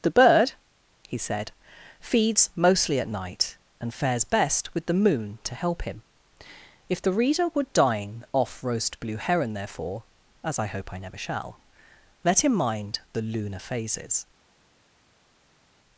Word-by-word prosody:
The -, -, +2 dB
bird, 250 Hz, -1 st, +7 dB, 0.5 s
he -, -, -6 dB
said, -, -, -4 dB, 0.5 s
feeds 225 Hz, -2 st, +6 dB
mostly 175 Hz, -5 st, +4 dB
at -, -, -3 dB
night, 95 Hz, -4 st, -3 dB, 0.2 s
and 120 Hz, 0 st, -7 dB
fares 125 Hz, -3 st, 0 dB
best 225 Hz, -, +2 dB
with 170 Hz, -1 st, -5 dB
the 170 Hz, -, +1 dB
moon 135 Hz, -, +1 dB
to 125 Hz, -, -5 dB
help 175 Hz, +6 st, -4 dB
him. 100 Hz, +3 st, -10 dB, 0.9 s
If 180 Hz, 0 st, -2 dB
the 190 Hz, -, +1 dB
reader 295 Hz, -, +2 dB
would 285 Hz, -4 st, -3 dB
dine 110 Hz, -, +1 dB
off 130 Hz, -2 st, -1 dB
roast 120 Hz, -3 st, -1 dB
blue 110 Hz, -2 st, -7 dB
heron, 170 Hz, -2 st, -1 dB
therefore, 100 Hz, 0 st, -8 dB, 0.4 s
as -, -, -2 dB
I 110 Hz, -, -2 dB
hope 95 Hz, -3 st, -9 dB
I -, -, -10 dB
never 95 Hz, 0 st, -13 dB
shall, -, -, -7 dB, 0.6 s
let 180 Hz, -, +6 dB
him 285 Hz, -5 st, +3 dB
mind 110 Hz, -, -2 dB
the 115 Hz, -, -3 dB
lunar 110 Hz, -4 st, -6 dB
phases. 115 Hz, +2 st, -3 dB
125 Hz, 145 wpm, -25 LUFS, -, 0.9 s, bird